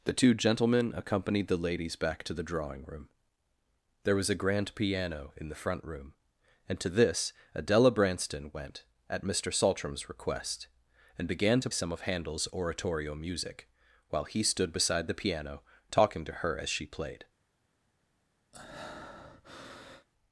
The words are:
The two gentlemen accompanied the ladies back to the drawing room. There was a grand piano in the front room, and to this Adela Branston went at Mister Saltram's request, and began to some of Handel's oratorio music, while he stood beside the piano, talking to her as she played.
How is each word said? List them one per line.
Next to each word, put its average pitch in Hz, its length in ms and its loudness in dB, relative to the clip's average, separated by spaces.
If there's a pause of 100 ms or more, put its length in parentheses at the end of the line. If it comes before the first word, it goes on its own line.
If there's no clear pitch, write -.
The - 100 2
two 127 200 8
gentlemen 117 640 4
accompanied 101 500 0
the 92 100 4
ladies 85 380 -2
back 80 280 -2
to - 100 -6
the 76 100 -4
drawing 73 420 -4
room. 73 240 -12 (960)
There 101 120 4
was 98 160 2
a 98 40 4
grand 95 380 0
piano 90 640 -2
in 76 120 -8
the 73 120 -10
front 92 220 -4
room, 69 300 -10 (540)
and 90 120 -2
to - 100 -2
this 95 440 4 (200)
Adela 110 380 6
Branston 90 600 0
went 71 320 -10 (280)
at - 120 -4
Mister - 280 -2
Saltram's 85 580 2
request, - 600 -6 (500)
and 87 80 -2
began 101 340 4
to 127 100 -2
some 87 220 -2
of 85 100 -6
Handel's 80 520 -4
oratorio 85 600 -2
music, 80 560 -6 (400)
while 76 140 0
he - 180 -2
stood 92 300 2
beside 82 380 0
the - 60 -2
piano, 76 480 -4 (280)
talking 98 320 4
to 78 100 -8
her - 240 -2
as 78 120 -6
she - 160 -4
played. 67 400 -10 (3000)